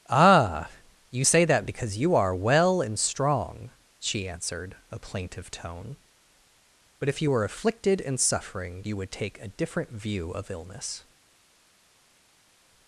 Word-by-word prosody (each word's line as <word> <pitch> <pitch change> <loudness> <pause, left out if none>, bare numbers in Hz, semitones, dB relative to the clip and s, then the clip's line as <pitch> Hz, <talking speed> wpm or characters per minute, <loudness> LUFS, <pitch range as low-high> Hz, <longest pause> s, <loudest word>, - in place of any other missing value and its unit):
"Ah, 160 - +7 0.4
you 130 +2 -2
say 165 +5 +7
that 155 -3 +2
because 115 -4 -7
you 170 +5 +2
are 95 -2 +3
well 160 - +4
and 110 -6 -4
strong," 140 -3 -1 0.3
she 95 - -3
answered, 85 0 -8
a - - -12
plaintive 90 -2 -11
tone 85 - -12 1.0
"But 140 - -4
if 140 +3 -2
you 145 - +2
were 120 -6 +2
afflicted 200 - -1
and 135 -2 -5
suffering 90 -5 -1
you 105 -1 -6
would 95 -1 -9
take 105 -3 -8
a - - -13
different 165 - -6
view 105 -6 -7
of 100 +1 -10
illness." 80 - -9
115 Hz, 140 wpm, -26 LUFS, 95-155 Hz, 1.0 s, Ah